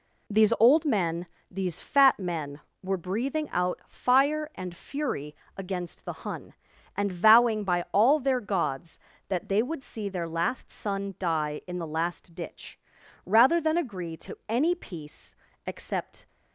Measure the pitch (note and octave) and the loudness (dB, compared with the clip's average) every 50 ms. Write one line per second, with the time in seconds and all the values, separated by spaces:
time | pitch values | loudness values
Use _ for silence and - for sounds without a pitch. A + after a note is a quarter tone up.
0 | _ _ _ _ _ _ G3 G#3+ A3 G3+ A3+ - A3 B3 D4 D#4+ - D4+ A#3+ G3+ | _ _ _ _ _ _ 4 4 6 4 6 6 6 6 6 6 4 2 0 2
1 | F3 E3 E3 E3+ F3+ - _ _ _ _ - G3 F#3+ F3+ D#3+ - - - - C#4+ | 0 0 -2 -4 -6 -8 _ _ _ _ -6 -2 -2 -2 -2 -4 -8 0 4 6
2 | C#4 C4 - - F#3+ F3+ E3+ D#3+ D3 C#3+ C#3+ C#3 _ _ _ _ - F#3 G3 F3+ | 6 6 4 2 -4 -2 -2 -2 -4 -6 -8 -12 _ _ _ _ -4 -4 -4 -2
3 | - F3+ F#3+ A3+ B3 C#4 - D#4 D#4 - - F3+ F3+ F#3 - _ _ _ - - | -2 -4 -2 -2 -2 -2 -2 -2 -4 -2 -2 0 0 0 -2 _ _ _ -20 -4
4 | - B3 B3 C4+ C#4 D4 D4+ D#4 D#4 - _ - F#3 F3+ E3+ - - - - C#4 | 0 4 4 4 4 2 0 -4 -6 -6 _ -8 -8 -8 -8 -10 -16 -8 -6 -2
5 | D4+ C4 F#3 C#3+ D3 D3+ - _ _ _ _ - F#3+ F3 F#3+ F3+ F3 E3 - - | -2 -2 -2 -4 -6 -8 -12 _ _ _ _ -10 -6 -4 -4 -4 -4 -6 -8 -8
6 | _ F3+ D#3+ - - G#3+ F3+ D3 G2+ F#2 - _ _ _ _ _ _ _ _ - | _ -8 -8 -6 -6 -6 -6 -6 -8 -14 -20 _ _ _ _ _ _ _ _ -2
7 | G#3 G3+ F3+ E3+ F#3 G#3+ A3 A#3+ A#3+ A#3+ A3 G#3+ G3+ F3 F3+ F3 - _ - G3 | -2 -2 -2 4 6 8 8 8 6 4 -2 -2 -2 0 -2 -2 -2 _ 2 2
8 | A3 B3+ D4+ D4+ A#3+ C4+ C4 B3 G#3 - G#3 F3+ D#3+ C#3+ C3+ C#3 F3 E3 - - | 4 4 4 2 2 0 -2 -2 -2 -2 -2 0 0 0 -2 -6 -8 -12 -14 -14
9 | _ _ _ _ _ _ G3 F3 - F#3+ G3 G#3 B3 B3 E4 C4+ - - - A3+ | _ _ _ _ _ _ -4 -4 -2 0 0 0 0 0 -4 -8 -8 -10 -6 -4
10 | G#3 G3 F#3 F3+ E3+ E3 D#3+ E3 E3+ A3 C4 - - - - - - G#3+ G3 G3 | -4 -4 -2 -4 -4 -2 -2 0 0 0 -2 -4 -10 -8 -6 -4 -2 -2 -2 -2
11 | G3 G3 F#3+ _ - F3 E3 D#3 D3+ D3+ D3+ D3+ _ - F3+ F3+ E3+ D#3 D3+ D#3+ | -4 -6 -6 _ -2 0 0 0 0 -2 -4 -6 _ -6 -6 -4 -4 -2 -2 -2
12 | E3 F3 E3 - - - E3 F3+ E3 - _ - - - - _ _ _ _ _ | -2 -2 -4 -6 -12 -12 -8 -8 -8 -8 _ -14 -14 -14 -14 _ _ _ _ _
13 | - - - _ _ F3 G3 A3 B3 C4+ E4 E4+ C#4+ D#4 D#4 E4+ D4+ A3+ G3+ F#3 | -20 -20 -20 _ _ 2 4 6 6 6 4 2 2 2 0 0 -2 -2 -6 -6
14 | F3 E3 E3 D#3+ - - - _ _ - A3 B3 D4+ E4+ F4 - - - F#3 D#3+ | -6 -6 -6 -8 -8 -10 -10 _ _ -4 0 0 2 2 0 -2 -4 -8 -8 -8
15 | D3 D3 - - - - - _ _ _ _ _ _ - F3+ - - - G3+ F3+ | -8 -6 -6 -6 -8 -8 -12 _ _ _ _ _ _ -8 -8 -6 -6 -4 -4 -4
16 | - _ - - - _ _ _ _ _ | -4 _ -18 -20 -20 _ _ _ _ _